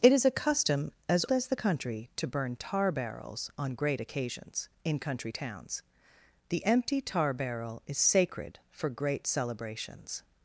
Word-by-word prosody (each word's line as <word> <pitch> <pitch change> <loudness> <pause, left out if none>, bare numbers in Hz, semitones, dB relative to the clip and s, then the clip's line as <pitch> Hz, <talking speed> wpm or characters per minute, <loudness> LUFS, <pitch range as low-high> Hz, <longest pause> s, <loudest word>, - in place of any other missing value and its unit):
It 245 - +12
is 275 -1 +6
a 265 - +8
custom 245 - +2
as 175 +1 +4
as 255 -1 +3
the 265 - +1
country 125 - -2
to - - -1
burn 130 -2 -3
tar 195 +7 +1
barrels 120 -5 -5
on 135 -4 -3
great 145 -4 0
occasions, 125 +1 -4
in 155 -3 0
country 125 -6 -4
towns. - - -6 0.7
The 170 +1 -1
empty 250 +5 +4
tar 160 - +1
barrel 115 -3 -5
is 140 - -6
sacred 185 -2 +5
for 155 -3 -2
great 140 +2 -2
celebrations. 115 -2 -3
145 Hz, 155 wpm, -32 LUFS, 120-195 Hz, 0.7 s, It